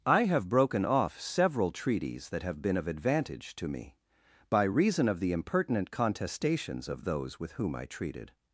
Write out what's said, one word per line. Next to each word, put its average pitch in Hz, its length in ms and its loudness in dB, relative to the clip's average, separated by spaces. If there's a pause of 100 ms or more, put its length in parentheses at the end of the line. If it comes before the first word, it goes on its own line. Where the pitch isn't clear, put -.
I 170 180 6
have 151 260 2
broken 120 340 4
off 120 380 2
several 135 500 2
treaties 76 600 -4
that 85 120 -4
have 85 200 -6
been 95 160 2
of 80 100 -2
advantage 82 680 -2
to 85 120 -6
me, 64 300 -8 (520)
by 104 140 4
reason 135 460 4
of 90 100 -2
the 90 140 0
impertinent 107 580 0
contestations 110 960 -2
of 65 160 -6
those 71 340 -4
with 82 160 -8
whom 82 220 -2
I 62 100 -8
treated. - 460 -8 (220)